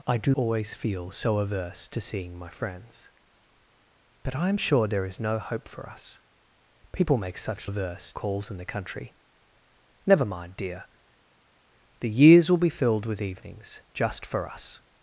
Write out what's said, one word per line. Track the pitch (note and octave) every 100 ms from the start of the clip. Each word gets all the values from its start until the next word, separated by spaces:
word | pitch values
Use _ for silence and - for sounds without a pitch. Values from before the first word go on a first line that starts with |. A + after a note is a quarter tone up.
| -
I | A#2+
do | C#3
always | C3 A#2 A2+ G#2
feel | - A2+ F#2 F2+
so | - A#2+ G#2
averse | G2+ G2 F2 - -
to | A#2
seeing | - G2+ F2+ F2
my | F2
friends. | - G#2+ F2+ A#2 - - _ _ _ _ _ _ _ _ _ _ _
But | C3 C3
I | F3+
am | G3
sure | - C3+ G#2+
there | G2+ F#2
is | -
no | A2 A2
hope | - A2+ -
for | - -
us; | - - - _ _ _ _ _ _ -
people | - E3+ B2+
make | F#2 -
such | - -
averse | - G2 F2+ E2+ -
calls | - G#2 G2 G#2
in | F#2
the |
country. | F2+ G#2 F#2 - A2+ _ _ _ _ _ _ _ _ _ -
Never | F#3
mind, | A2+ F2+ F2 F#2+
dear, | F#2+ F2+ - _ _ _ _ _ _ _ _ _ _ _
the | A#2
years | A2 D3+ E3+ E3+
will | F3
be | E3+
filled | - B2 A2
with | A2 G#2
evenings, | G2 F#2+ F#2 F#2 - - _
just | - A2 -
for | - G#2 D#2+
us." | - - - _ _